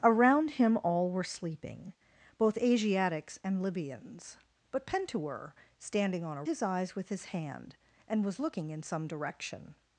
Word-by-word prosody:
Around 250 +7 +8
him 235 -6 +5
all 175 -1 +2
were 185 0 -1
sleeping, 180 +2 -8 0.4
both 220 -1 +4
Asiatics 200 -9 +2
and 190 0 0
Libyans. 175 -9 -6 0.3
But 265 0 -3
Pentuer, 380 0 -4 0.2
standing 195 -5 -1
on 155 -3 -6
a 140 - -7
his 165 +7 -2
eyes 185 -3 -1
with 190 -2 -6
his 195 -2 -5
hand 150 - -8 0.3
and 215 -1 +2
was 200 +2 -3
looking 205 - -3
in 155 0 -8
some 160 0 -4
direction. 150 -2 -7
190 Hz, 150 wpm, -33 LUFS, 165-225 Hz, 0.4 s, Around